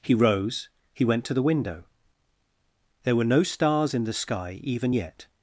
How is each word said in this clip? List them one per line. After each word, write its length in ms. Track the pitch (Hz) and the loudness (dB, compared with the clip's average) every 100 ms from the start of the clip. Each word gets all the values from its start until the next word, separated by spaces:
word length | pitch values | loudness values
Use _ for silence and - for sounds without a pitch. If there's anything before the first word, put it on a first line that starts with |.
He 120 | - | 2
rose, 560 | 117 117 101 104 - - _ _ | 4 4 4 -2 -6 -14 _ _
he 100 | - | -2
went 220 | 120 117 | 0 0
to 80 | - | 0
the 80 | 127 | 0
window. 420 | 139 156 104 80 - _ _ _ _ _ _ _ _ _ _ _ | 0 0 -2 -10 -16 _ _ _ _ _ _ _ _ _ _ _
There 120 | 127 | -2
were 80 | 120 | 0
no 200 | 117 135 | 4 2
stars 500 | 180 - 156 151 151 | 2 0 0 2 0
in 100 | 127 | -2
the 100 | 113 | -4
sky 460 | - - 107 90 92 | -6 -6 -6 -8 -10
even 320 | 139 120 127 | -6 -2 0
yet. 360 | 123 82 - - _ | -2 -4 -14 -20 _